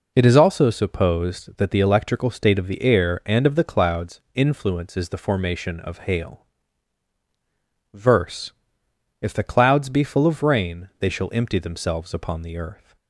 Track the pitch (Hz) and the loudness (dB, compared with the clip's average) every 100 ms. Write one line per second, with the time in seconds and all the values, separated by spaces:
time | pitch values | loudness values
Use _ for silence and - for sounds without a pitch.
0 | _ - 123 131 175 - 131 - 101 - | _ 4 6 8 6 4 0 2 -4 0
1 | 92 85 87 87 - - 101 101 98 104 | 0 2 -4 -8 -16 -4 -2 2 2 2
2 | - 120 123 - 107 98 92 95 127 107 | 0 -4 -4 0 0 2 -2 -2 2 4
3 | 87 87 - 113 143 147 160 - 87 85 | 2 -2 0 2 2 0 0 0 0 0
4 | 85 - _ - 143 143 101 87 85 95 | -8 -14 _ -2 0 0 -4 -4 -6 -6
5 | 87 98 - 98 90 87 - 82 - 87 | -6 -6 -2 -2 -2 -4 -8 -8 -12 -10
6 | - 87 82 - _ _ _ _ _ _ | -4 -4 -4 -16 _ _ _ _ _ _
7 | _ _ _ _ _ _ _ _ _ 101 | _ _ _ _ _ _ _ _ _ -2
8 | 117 107 87 - - _ _ _ _ _ | 4 4 2 -10 -16 _ _ _ _ _
9 | _ _ 110 - - - 123 143 135 139 | _ _ -6 -4 0 2 4 4 0 -2
10 | 147 139 160 156 147 127 90 85 90 _ | 0 2 0 0 0 0 -2 -8 -16 _
11 | 98 - 95 113 120 95 85 85 92 82 | -4 -2 -4 -2 -2 -2 -4 -6 -4 -4
12 | 82 - - 82 82 82 85 - _ _ | -6 -8 -6 -8 -8 -8 -10 -12 _ _